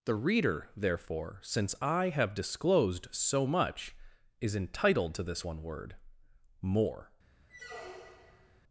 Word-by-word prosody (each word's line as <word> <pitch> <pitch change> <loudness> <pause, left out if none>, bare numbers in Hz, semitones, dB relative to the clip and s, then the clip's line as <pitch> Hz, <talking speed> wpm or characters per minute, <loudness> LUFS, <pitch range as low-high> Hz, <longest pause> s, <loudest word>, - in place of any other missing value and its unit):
The 115 - +1
reader, 185 - +1
therefore, 80 +5 -3
since 100 -4 -1
I 180 +5 +2
have 120 - +1
disclosed 105 - +2
so 135 -1 +2
much, 135 - 0 0.4
is 105 -2 -2
entitled 100 - +2
to 100 - -3
this 85 0 -5
one 80 -2 -8
word 80 -3 -10 0.6
more. 100 +4 0
105 Hz, 110 wpm, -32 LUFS, 90-140 Hz, 0.6 s, I